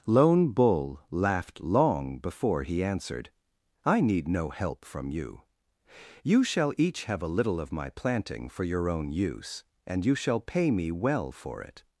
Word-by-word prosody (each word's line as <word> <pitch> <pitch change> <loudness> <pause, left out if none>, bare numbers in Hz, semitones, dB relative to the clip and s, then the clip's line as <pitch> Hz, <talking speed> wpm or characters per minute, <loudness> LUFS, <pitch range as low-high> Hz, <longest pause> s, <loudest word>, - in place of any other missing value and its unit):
"Lone 160 +8 +7
Bull 75 - +3
laughed 90 0 -1
long 65 -1 +2
before 60 - -2
he 85 +1 -2
answered: 90 -11 -5 0.6
'I - - +5
need 90 -7 +2
no 85 -3 -1
help - - -6
from 70 0 -8
you. 80 +1 -8 0.8
You 240 +8 +6
shall 160 - +1
each 160 +2 +1
have 100 -3 -4
a 80 -2 -4
little 105 -4 +1
of 75 -5 -8
my 70 -4 -6
planting 95 - -4
for 95 - -6
your 90 0 -1
own 80 -4 -3
use, 95 +5 -4 0.2
and 90 0 -3
you 135 - +4
shall 120 -5 0
pay 175 +2 0
me 85 -3 -1
well 85 - -1
for - - -11
it. - - -16
90 Hz, 170 wpm, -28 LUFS, 80-120 Hz, 0.8 s, Lone